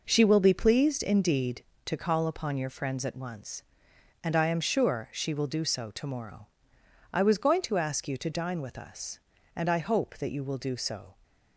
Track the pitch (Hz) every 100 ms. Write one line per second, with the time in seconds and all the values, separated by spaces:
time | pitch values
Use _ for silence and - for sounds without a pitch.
0 | - - 214 208 190 185 226 240 302 277
1 | - 202 180 139 123 120 _ _ - 156
2 | - 160 160 - 151 139 131 - 139 131
3 | 131 131 127 107 95 - _ _ _ _
4 | _ _ 165 160 160 165 - - 233 117
5 | - - - 147 147 156 160 - 113 -
6 | 143 127 110 110 107 _ _ _ _ _
7 | _ 175 202 208 277 349 - 190 156 143
8 | - 135 165 170 170 175 131 - - -
9 | - - _ _ _ - 170 170 165 220
10 | 131 - 139 143 135 131 135 123 - 101
11 | 95 _ _ _ _